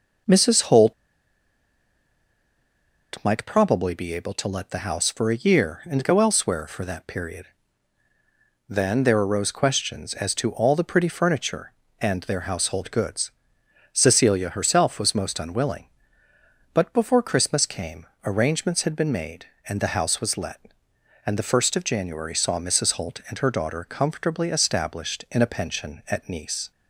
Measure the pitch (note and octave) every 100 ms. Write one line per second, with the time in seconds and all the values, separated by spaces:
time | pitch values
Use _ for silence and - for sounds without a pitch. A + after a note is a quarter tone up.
0 | _ _ - F#3+ - A#3 - A#2+ A2 _
1 | _ _ _ _ _ _ _ _ _ _
2 | _ _ _ _ _ _ _ _ _ _
3 | _ - G#2 A2 - G#3+ G#3 F#2+ F#2 E2
4 | F2 E2+ F2+ - G#2 F#2+ - F2+ F#2+ E2
5 | - - A2+ A#2 G3 F3+ E2 - - C3+
6 | C3 F#3 A3 - - E2 D#2 - F2+ E2+
7 | - F#2+ E2+ F2 - _ _ _ _ _
8 | _ _ _ _ _ _ _ G2+ F#2+ A#2+
9 | B2+ G#2+ G2 G#2 G2+ - C#3 C3+ - D2+
10 | - - G2 - A2+ - A#2 D3+ E3 F3+
11 | E3+ - F3 D3+ - - - _ _ _
12 | G#2+ F#2 - F#2+ F2+ F2 - F#2+ F#2 A#2+
13 | F#2+ - - _ _ _ _ _ _ -
14 | C3+ - A2+ G2 F2+ G2+ - F3 E3 -
15 | G2+ G#2+ F#2+ - D#2+ G2+ C#3 - - _
16 | _ _ _ _ _ _ _ - F3 B3
17 | A3 B3 - C3 - D3+ - - E2+ E2
18 | - _ - G2+ B2 D#3+ - E3+ E3+ D3+
19 | D#3 G#2 D#2 E2 - _ - G2+ F#2+ F#2+
20 | E2 - A2 - E2 - - _ _ _
21 | _ _ - G#2 - B2 - F#3 - A2+
22 | F2+ D#2 D#2+ E2+ - F2 F2 - A2 -
23 | E2+ - - G#2 C3+ A2 D#2 E2 E2+ -
24 | C#3+ - E3+ D#3+ E3+ D#3+ - F#2+ D#2+ E2+
25 | - - - A#2+ A#2 - E2 - D2+ D2+
26 | - G2+ - E2+ D2+ - - _